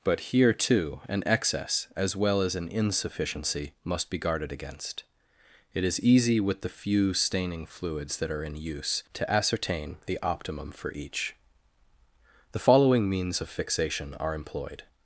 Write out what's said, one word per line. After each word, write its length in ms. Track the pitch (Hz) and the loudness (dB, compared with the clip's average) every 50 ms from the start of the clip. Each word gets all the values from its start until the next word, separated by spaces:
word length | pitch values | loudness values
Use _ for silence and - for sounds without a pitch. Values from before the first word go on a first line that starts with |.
| _ | _
But 280 | 92 85 - - - | 2 2 2 0 0
here, 200 | - 127 127 120 | 4 6 6 6
too, 500 | 110 - - - 127 104 82 73 65 67 - | 4 2 2 4 4 2 2 0 -6 -10 -8
an 140 | - 101 98 - | -4 -4 -2 2
excess 640 | - 110 110 - - - - - - - - - _ _ | 0 0 2 0 -2 -2 -2 -4 -4 -4 -4 -4 _ _
as 200 | - 98 95 - | -2 -2 -2 0
well 260 | 98 104 101 101 98 | 0 0 2 2 2
as 140 | 95 92 92 | 0 0 -2
an 120 | 90 87 - | -4 -6 -4
insufficiency 1040 | 92 110 110 104 95 - - - - - 80 - - 76 73 - - 73 73 71 _ _ _ | -2 0 0 2 0 0 -4 -4 -4 -4 -4 -4 -4 -4 -4 -4 -4 -4 -6 -8 _ _ _
must 260 | 85 90 85 - - | -4 -2 -2 -2 -4
be 80 | - | -6
guarded 340 | 82 - 87 80 78 76 71 | -2 0 0 0 0 -4 -6
against. 520 | 71 - 73 71 71 71 - - - - - _ _ _ _ _ _ _ _ _ _ _ _ _ _ | -8 -10 -10 -12 -12 -12 -12 -10 -10 -12 -14 _ _ _ _ _ _ _ _ _ _ _ _ _ _
It 100 | 92 92 | -2 0
is 160 | 92 85 - | 0 0 2
easy 380 | - 123 123 127 117 117 117 110 | 6 6 8 8 6 4 2 2
with 220 | 98 98 95 - | 2 0 -2 -2
the 80 | - - | -6 -10
few 440 | - - - 104 101 101 98 95 90 | -10 -8 -2 2 4 4 4 4 2
staining 520 | - - - - 92 92 90 85 82 78 | 0 -2 0 0 -2 -2 -2 -6 -8 -10
fluids 520 | - - - 92 85 78 76 73 71 - | -12 -10 -6 -6 -4 -4 -4 -6 -6 -4
that 140 | - - 78 | -4 -4 -4
are 120 | 78 76 78 | -4 -4 -4
in 120 | 76 76 | -6 -8
use 480 | 76 78 82 76 73 76 - - - - _ - | -8 -6 -6 -6 -6 -4 -4 -4 -4 -6 _ -6
to 160 | - - - | -6 -2 2
ascertain 680 | 107 107 - - - - - - 90 80 76 76 - - _ | 2 2 2 2 -2 -2 -2 -4 -4 -4 -4 -8 -10 -12 _
the 140 | - 92 - | -6 -6 -2
optimum 500 | - 90 85 - - - 80 71 71 - | -2 -2 -4 -4 -6 -8 -8 -8 -8 -10
for 200 | - - - - - | -12 -10 -10 -8 -8
each. 420 | - 139 - - - - - - _ _ _ _ _ _ _ _ _ _ _ _ _ _ _ _ _ _ _ _ _ _ _ | -8 -10 -8 -6 -6 -6 -6 -8 _ _ _ _ _ _ _ _ _ _ _ _ _ _ _ _ _ _ _ _ _ _ _
The 80 | - 113 | -8 2
following 500 | - - 127 135 139 131 127 120 104 95 | 6 8 8 8 8 8 6 4 4 2
means 300 | 95 92 90 87 82 - | 2 0 0 0 -2 -4
of 100 | 87 - | -6 -6
fixation 640 | - - 82 - - - 80 76 - - 71 71 67 | -6 -6 -4 -2 0 0 0 0 -2 -6 -6 -8 -6
are 180 | - - 80 78 | -4 -4 -2 -2
employed. 500 | 78 73 - - 76 65 - - - - _ _ _ _ | -4 -6 -6 -6 -6 -6 -6 -10 -14 -16 _ _ _ _